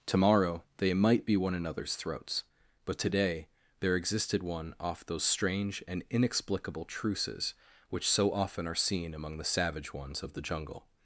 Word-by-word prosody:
Tomorrow 95 -3 +5
they 95 -2 +3
might 110 +5 +5
be 105 - +4
one 95 -1 +1
another's 85 -3 -3
throats, - - -3 0.4
but - - -3
today 85 -6 +1 0.3
there 90 -1 +3
existed 100 +2 0
one 80 -2 -6
off 85 -1 -5
those - - -3
strange 100 +1 +2
and 90 0 -5
inexplicable 120 0 0
truces 105 -3 -2 0.4
which - - 0
so 100 -1 +6
often 95 -4 -2
are 85 - -5
seen 85 -2 +1
among 75 0 -8
the 80 - -8
savage - - 0
ones 70 +1 -7
of - - -9
the - - -7
jungle. 75 -3 -6
90 Hz, 165 wpm, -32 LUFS, 85-100 Hz, 0.4 s, so